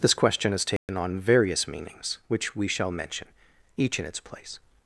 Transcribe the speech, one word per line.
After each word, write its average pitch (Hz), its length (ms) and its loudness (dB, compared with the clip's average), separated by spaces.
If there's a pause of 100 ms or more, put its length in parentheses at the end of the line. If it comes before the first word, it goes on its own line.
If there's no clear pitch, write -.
This - 140 6
question - 360 4
has 95 140 0
taken 98 320 -4
on 92 220 -2
various 98 480 4
meanings, - 500 -8 (100)
which - 280 -2
we 101 120 -2
shall 95 220 -2
mention, 85 380 -6 (500)
each 131 220 0
in 85 60 -6
its 78 140 -10
place. - 400 -16 (260)